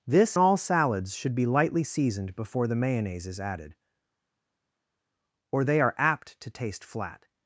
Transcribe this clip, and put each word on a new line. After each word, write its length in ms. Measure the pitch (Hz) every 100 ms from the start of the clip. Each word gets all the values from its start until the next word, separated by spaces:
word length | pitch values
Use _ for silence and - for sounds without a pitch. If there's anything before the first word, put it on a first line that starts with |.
This 300 | - 151 220 175
all 180 | 185 196
salads 580 | - 175 143 101 95
should 200 | - 135
be 120 | 123 120
lightly 360 | 135 165 170
seasoned 540 | 147 - 135 101 95 92
before 320 | 110 127 120
the 80 | 117
mayonnaise 500 | 127 123 104 90 90
is 140 | 92
added, 340 | 101 87 76 - _ _ _ _ _ _ _ _ _ _ _ _ _ _ _ _ _
or 140 | 135
they 160 | 135 151
are 140 | 127 -
apt 420 | 151 151 - -
to 80 | -
taste 340 | - 117 92
flat. 420 | - 113 92 - _ _